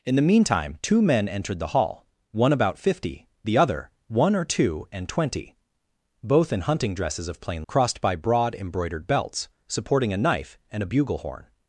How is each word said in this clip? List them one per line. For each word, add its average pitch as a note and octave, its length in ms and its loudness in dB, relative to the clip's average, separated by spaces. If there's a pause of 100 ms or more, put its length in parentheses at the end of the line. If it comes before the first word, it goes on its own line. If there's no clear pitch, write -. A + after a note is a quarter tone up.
In C3 120 0
the C#3 80 4
meantime A#2 580 2
two A3 180 2
men B2 300 2
entered F#2+ 300 -6
the E2 140 -6
hall, G2+ 340 0 (240)
one A#2+ 200 2
about A#2 280 2
fifty, - 480 -4 (160)
the A2 160 2
other, G#2 320 0 (160)
one C#3+ 280 2
or F3+ 80 -2
two F2 480 0
and F#2 160 -8
twenty, - 480 -4 (680)
both D3 280 2
in G2 100 -2
hunting B2 340 -2
dresses E2+ 320 -6
of E2+ 140 -10
plain D#2+ 260 -6
crossed B2+ 320 0
by F#2+ 160 0
broad A#2 380 0
embroidered E2+ 540 -6
belts, - 420 -2 (180)
supporting A#2+ 460 0
a F#2+ 60 -2
knife, A2 400 -2 (100)
and G#2 140 -6
a F#2 40 -4
bugle A2 340 0
horn. - 280 -10 (240)